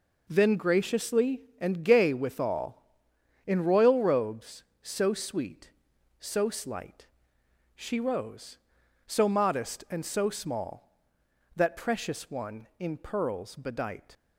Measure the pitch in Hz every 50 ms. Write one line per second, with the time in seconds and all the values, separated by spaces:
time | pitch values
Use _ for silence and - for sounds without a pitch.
0 | _ _ _ _ _ _ 160 185 208 220 214 170 - 180 175 190 196 - - 220
1 | - - 240 226 240 262 269 247 - - _ _ 175 180 190 170 156 185 233 240
2 | 196 156 135 123 135 127 - - 135 113 92 76 62 - - _ _ _ _ _
3 | _ _ _ _ _ _ _ _ _ - 190 185 165 170 180 208 220 247 262 254
4 | 226 180 143 123 113 107 110 113 - - - - _ _ _ _ _ - - -
5 | 196 196 220 - - - - 180 127 90 80 _ - - _ _ _ _ _ _
6 | _ _ _ _ - - - 208 202 226 - - - 135 113 90 - - _ -
7 | - _ _ _ _ _ _ _ _ _ _ _ _ _ _ - - - 240 233
8 | 233 262 254 175 107 - 107 - - - - _ _ _ _ _ _ _ _ _
9 | _ - - - 214 208 202 202 208 190 151 131 117 - - - - _ 190 165
10 | 156 - - 208 202 208 208 - - 156 123 110 92 85 - - _ _ _ _
11 | _ _ _ _ _ _ _ _ _ _ _ 170 170 170 170 - - 240 233 -
12 | - - 147 - - _ 147 127 110 104 107 110 110 _ _ _ 180 170 156 143
13 | - - - 208 175 127 104 87 95 - - - 131 135 120 123 123 107 92 -
14 | _ - - _ _ _ _